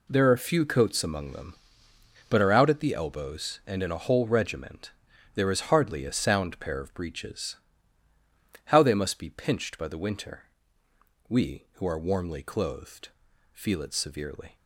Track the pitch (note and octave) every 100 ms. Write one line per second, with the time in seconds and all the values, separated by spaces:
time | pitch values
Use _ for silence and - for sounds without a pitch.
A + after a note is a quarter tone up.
0 | - C3+ C3 A#2+ - E3+ D3+ C3 G#2+ -
1 | F2 D2+ C#2+ - E2 - _ _ _ _
2 | _ _ _ A2+ G2 G#2+ D3 D3 D3 A#1
3 | D#2 D2 C#2+ D2 - - - F#2+ F#2 E2
4 | - B2+ A2+ A2+ G#2+ C2+ C2 - - _
5 | _ _ _ - G2 F#2+ - D#3 C#3+ D2+
6 | C#2 - - G2+ F2+ - - C#2 C#2 -
7 | E2+ - - - - - _ _ _ _
8 | _ _ _ _ _ - - D3+ C3+ G2+
9 | F#2+ - D#2+ - - A#2+ - - D#2+ D#2+
10 | G2+ G2+ - - _ _ _ _ _ _
11 | _ _ _ A#2+ D2 C2+ _ _ F#2+ D#2+
12 | E2 F#2+ F2 D2+ - - E2+ C2+ - -
13 | - _ _ _ _ - A2 F2 C#2+ -
14 | - D2 D2 C2+ - _